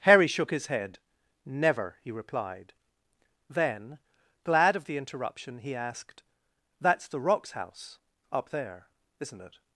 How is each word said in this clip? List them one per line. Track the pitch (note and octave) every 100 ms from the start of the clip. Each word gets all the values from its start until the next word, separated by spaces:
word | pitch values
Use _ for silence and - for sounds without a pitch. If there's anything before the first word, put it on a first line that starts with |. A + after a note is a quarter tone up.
Harry | - G3+ E3
shook | - D#3+
his | D3+ -
head. | B2+ G2 - _ _ _ _
"Never!" | - C3+ D#3+ A#2+ F#2 -
he | B2+
replied. | A2+ - C3 G2 F#2 F#2+ _ _ _ _ _ _ _ _
Then, | D3 D#3 G#2 A2 D3+ _ _ _ _
glad | - D#3+ F3+
of | G3+
the | D3 C#3+
interruption, | C3+ C3+ B2 - - A#2+
he | B2
asked, | B2+ A#2+ A#2+ - - _ _ _ _ _ _
"That's | F3+ F3 -
the | D3
rocks | D3 G3+ -
house, | - F2+ - - - _ _ _
up | C3+ -
there, | D3+ A#2 F2+ _ _ _ _
isn't | D3 G2
it?" | F#2 _ _